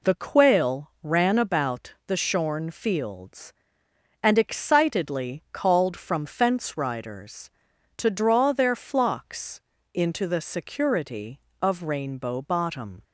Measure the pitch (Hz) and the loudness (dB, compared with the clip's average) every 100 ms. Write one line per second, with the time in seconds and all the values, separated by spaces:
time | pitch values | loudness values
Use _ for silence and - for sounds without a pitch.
0 | - 185 - 294 277 202 127 131 143 _ | 0 0 2 6 6 6 2 -2 -8 _
1 | 151 170 180 226 226 165 139 123 - - | -2 2 2 2 0 0 0 -4 -10 -20
2 | - 190 - 180 156 151 160 - 226 170 | -6 -4 0 -2 -2 -4 -6 -6 -4 -2
3 | 113 92 92 - - _ _ _ _ _ | -4 -8 -16 -18 -20 _ _ _ _ _
4 | _ _ 214 214 220 - - 294 311 190 | _ _ 4 4 2 -4 4 4 4 0
5 | 147 135 127 143 _ - 190 180 185 175 | -2 -4 -6 -8 _ -2 4 4 2 -4
6 | - 165 147 - 240 247 - - 131 117 | -4 -4 -4 0 2 2 -4 -4 -4 -4
7 | 113 101 104 - - _ _ _ _ - | -8 -12 -14 -18 -20 _ _ _ _ -2
8 | 233 196 220 226 277 269 254 240 - 269 | -2 2 2 4 4 2 0 0 -2 0
9 | 240 127 _ - - - _ _ _ - | 2 -2 _ -14 -14 -16 _ _ _ -2
10 | 170 160 185 170 - 175 - - 294 202 | -2 -2 -2 -2 -4 -10 -8 -2 0 0
11 | 139 113 107 135 _ _ 190 175 160 143 | -2 -8 -10 -14 _ _ -2 -2 -4 -4
12 | 139 131 127 127 139 175 170 139 107 92 | -4 -6 -6 -6 -2 -2 -2 -6 -12 -12
13 | _ | _